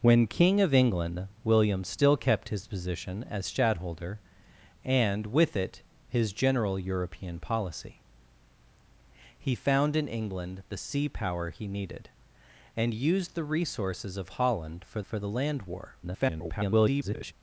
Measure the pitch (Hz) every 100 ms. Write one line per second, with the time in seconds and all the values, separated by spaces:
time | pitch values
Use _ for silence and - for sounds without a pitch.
0 | 120 120 113 - 175 202 185 135 127 90
1 | 85 85 95 - 113 110 107 95 92 -
2 | 143 143 135 110 - 101 - 95 90 85
3 | - 95 - 104 - - 117 80 87 80
4 | 85 104 - - - - - _ 127 131
5 | 107 101 104 131 165 101 92 - - _
6 | - 123 110 - 131 135 104 95 92 92
7 | 90 - 95 85 - 113 92 - - -
8 | _ - _ _ _ _ - _ _ -
9 | - - - - 135 120 - 135 147 151
10 | 151 113 107 92 90 92 - 98 - 139
11 | 147 - 98 87 85 - 104 98 95 -
12 | - _ _ _ - - - - 117 110
13 | 139 190 175 - 147 156 170 - 95 90
14 | 101 92 92 - 127 101 80 85 - 110
15 | 101 107 101 113 143 147 92 85 - -
16 | 87 92 131 80 80 104 101 110 110 139
17 | 98 104 - -